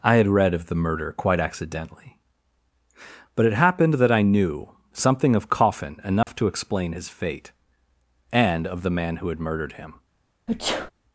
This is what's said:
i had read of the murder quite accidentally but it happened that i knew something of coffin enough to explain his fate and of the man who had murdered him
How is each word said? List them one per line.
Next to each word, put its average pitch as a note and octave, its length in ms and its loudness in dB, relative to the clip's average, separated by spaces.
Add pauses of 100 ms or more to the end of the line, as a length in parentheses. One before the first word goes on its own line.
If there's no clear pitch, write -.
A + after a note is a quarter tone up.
i A2+ 120 4
had A2 120 6
read G2 280 4
of E2+ 100 -6
the E2+ 100 -6
murder D#2+ 360 -2
quite F2+ 280 0
accidentally E2 760 -8 (1160)
but A2+ 100 4
it A2+ 80 4
happened E3 420 2
that B2 160 4
i A2 120 4
knew G2 480 2 (200)
something C3 440 2
of G2+ 140 -2
coffin - 540 0
enough G2+ 340 -2
to A#2 100 0
explain F#2 460 -4
his E2+ 140 -12
fate - 440 -8 (800)
and F2+ 340 0
of F2+ 160 -6
the F2+ 80 -2
man E2+ 280 -2
who F2 120 -6
had D#2+ 100 -6
murdered D#2+ 340 -6
him - 260 -18 (1160)